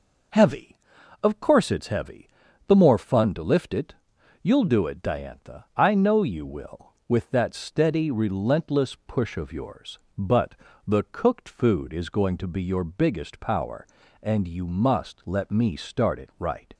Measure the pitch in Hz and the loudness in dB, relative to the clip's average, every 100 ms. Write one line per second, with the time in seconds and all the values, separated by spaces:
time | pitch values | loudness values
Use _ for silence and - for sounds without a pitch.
0 | _ _ _ 214 190 131 - _ _ _ | _ _ _ 4 4 2 -14 _ _ _
1 | - - 214 208 - 285 - 90 - 101 | -20 -2 -2 0 4 4 4 -4 -2 -6
2 | 71 - _ _ _ _ - 202 165 110 | -6 -16 _ _ _ _ 2 6 8 6
3 | - 120 107 85 82 175 - 92 - _ | 2 2 2 -2 0 0 0 -6 -6 _
4 | _ _ _ _ 160 285 185 113 78 76 | _ _ _ _ 0 2 4 2 0 -6
5 | 101 73 69 64 - 62 - - 170 202 | -6 -6 -10 -16 -18 -20 -10 2 2 4
6 | 202 220 165 80 98 71 - - - _ | 2 2 0 -4 -8 -10 -14 -18 -20 _
7 | _ 117 - 127 110 - - - 160 160 | _ 0 2 -2 -2 -6 -8 0 0 2
8 | 156 110 110 95 107 151 - 143 131 - | -2 0 0 0 0 0 0 -2 -2 -6
9 | - - 117 - 76 82 65 - - - | -6 -4 -4 -6 -8 -10 -12 -16 -20 -20
10 | _ - 95 120 - - - _ - 104 | _ -8 0 2 0 -10 -20 _ -2 -2
11 | - - 240 247 - - 120 90 78 82 | -2 0 0 0 -14 0 2 2 -2 -8
12 | 85 104 95 90 95 90 90 92 85 - | -4 -2 0 -2 -6 -6 -4 -4 -4 -2
13 | 165 95 73 - - 98 60 57 - _ | -2 -2 -10 -10 -4 -4 -4 -10 -18 _
14 | _ _ 107 107 87 85 87 90 127 107 | _ _ -2 -2 -2 -6 -4 0 2 0
15 | - - - 98 92 107 117 76 - - | -4 -16 -6 -6 -2 0 0 -2 -8 -2
16 | 110 67 65 _ 87 65 _ | -2 -2 -12 _ -6 -6 _